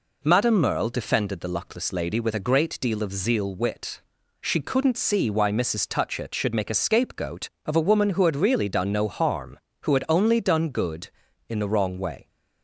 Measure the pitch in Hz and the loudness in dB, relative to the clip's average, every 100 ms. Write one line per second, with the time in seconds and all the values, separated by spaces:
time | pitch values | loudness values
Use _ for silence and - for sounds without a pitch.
0 | _ _ 147 180 233 214 120 80 107 123 | _ _ 2 4 4 4 2 2 -2 -4
1 | - 113 101 95 90 87 - 92 - 92 | 0 0 0 -4 -4 -6 -6 -10 -6 -2
2 | 85 110 110 104 98 131 160 - 123 107 | -2 0 -2 -2 0 0 0 -4 -4 -2
3 | 104 95 95 113 98 92 117 - - - | -4 -2 0 0 -2 -2 -4 -4 -12 -14
4 | _ _ _ _ - 160 - 262 262 233 | _ _ _ _ -4 -4 0 0 2 0
5 | - 208 120 104 104 107 120 107 - - | -2 0 2 2 2 2 -2 -4 -4 -2
6 | - - 73 - 127 110 104 110 - 220 | -2 -6 -6 -4 -2 -2 -2 -2 2 0
7 | 254 - 69 85 - _ - 151 165 208 | 0 -4 -6 -6 -12 _ -2 0 4 4
8 | 208 175 175 143 202 247 101 95 95 104 | 4 4 2 4 2 2 0 0 0 0
9 | 107 - 160 82 65 64 _ _ - 139 | 0 0 -2 -2 -6 -16 _ _ 0 2
10 | - 165 220 233 196 160 160 120 90 80 | 4 2 4 2 2 2 2 0 -2 -4
11 | - _ _ _ _ 110 104 107 95 92 | -12 _ _ _ _ -2 2 2 2 0
12 | 92 - - _ _ _ | -4 -6 -16 _ _ _